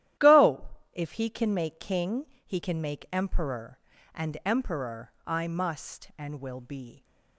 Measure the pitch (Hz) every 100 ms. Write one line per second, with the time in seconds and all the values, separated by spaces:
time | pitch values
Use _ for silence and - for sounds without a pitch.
0 | _ _ 294 302 190 135 - - - -
1 | 170 - 220 - 220 196 160 - - 185
2 | 175 240 302 _ _ 180 - 165 156 147
3 | - 185 196 - 147 120 117 - _ -
4 | - - 160 147 190 247 - 151 127 113
5 | 113 _ - 165 170 170 180 151 - -
6 | - - 143 147 131 127 123 139 123 127
7 | _ _ _